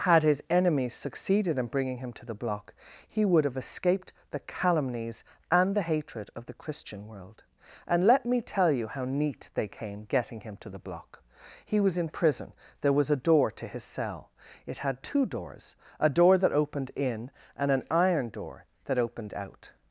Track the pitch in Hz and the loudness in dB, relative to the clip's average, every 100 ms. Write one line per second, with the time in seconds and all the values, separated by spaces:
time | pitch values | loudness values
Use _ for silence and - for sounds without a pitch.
0 | 185 165 151 143 - 180 185 147 127 - | 6 6 6 2 2 2 4 2 0 -2
1 | - - - 202 190 131 120 139 131 123 | -2 -2 2 2 2 -2 -2 -2 -2 -4
2 | 127 - 117 104 117 104 - _ - - | -8 -10 -10 -6 -4 -4 -8 _ -20 -20
3 | - - 208 170 139 127 - - 180 190 | -8 0 4 4 4 0 -2 2 2 0
4 | - _ _ 143 - - 185 165 135 120 | -4 _ _ -10 -8 -2 2 2 0 -4
5 | 113 113 - - _ 180 185 196 170 156 | -6 -8 -12 -20 _ 2 4 0 0 -2
6 | - 113 104 - - - - 147 - 101 | -2 -10 -10 -12 -12 -10 -8 -8 -8 -12
7 | 107 104 92 107 _ _ - - - 175 | -12 -14 -16 -18 _ _ -20 -20 0 4
8 | 190 269 240 247 - - 175 135 110 139 | 6 4 2 -2 -2 0 2 2 -2 -4
9 | 127 139 151 - - - 107 - 107 104 | -2 0 -2 -4 -6 -4 -4 -6 -10 -10
10 | 107 131 - 113 110 104 107 95 98 85 | -2 -2 -2 -10 -12 -12 -12 -10 -10 -10
11 | - - _ - - - - 214 196 175 | -12 -20 _ -20 -20 -20 -4 0 2 0
12 | 165 - 165 135 - - - _ 143 143 | -4 2 2 2 -8 -14 -20 _ 2 2
13 | 135 143 170 160 120 - 110 123 - - | 2 2 4 4 4 -2 -8 -4 -4 -2
14 | 110 87 - _ - - - 143 139 131 | -4 -6 -12 _ -20 -16 -10 -4 -4 -4
15 | - 277 226 123 82 - - - - - | -2 0 0 -4 -8 -10 -12 -14 -20 0
16 | 147 143 175 185 185 147 151 147 131 - | 0 6 6 6 4 2 0 -4 -6 -4
17 | 135 110 123 - - - 143 135 - 165 | -4 -4 -10 -16 -20 -4 0 0 0 2
18 | 185 165 120 107 82 67 - _ - 127 | 2 2 -2 -6 -10 -10 -20 _ -2 0
19 | 117 - 107 - 98 - - _ _ | 0 -4 -8 -6 -8 -12 -20 _ _